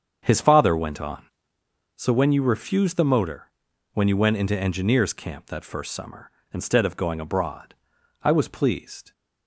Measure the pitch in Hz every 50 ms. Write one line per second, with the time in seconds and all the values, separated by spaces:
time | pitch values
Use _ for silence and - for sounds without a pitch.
0 | _ _ _ _ _ - 110 - - 151 151 151 123 95 82 80 82 78 76 -
1 | 73 73 76 - - _ _ _ _ _ _ _ _ _ _ _ _ _ _ -
2 | - - 120 120 139 147 143 143 135 127 113 - - - 190 196 202 180 - -
3 | 160 139 135 117 95 82 71 69 - _ _ _ _ _ _ _ _ _ _ 107
4 | 101 101 98 98 107 107 110 101 101 95 104 95 95 95 87 92 92 104 127 131
5 | 104 - - - - 82 73 69 _ - - 78 - - - 76 71 - - -
6 | - - - - - - _ _ _ _ - 90 - - - 120 104 90 - -
7 | 92 85 80 82 80 85 95 95 87 76 71 - - _ - _ _ _ _ _
8 | _ _ _ _ - 139 160 165 - - - - 147 127 92 - - - - -
9 | - - _ _ _ _ _ _ _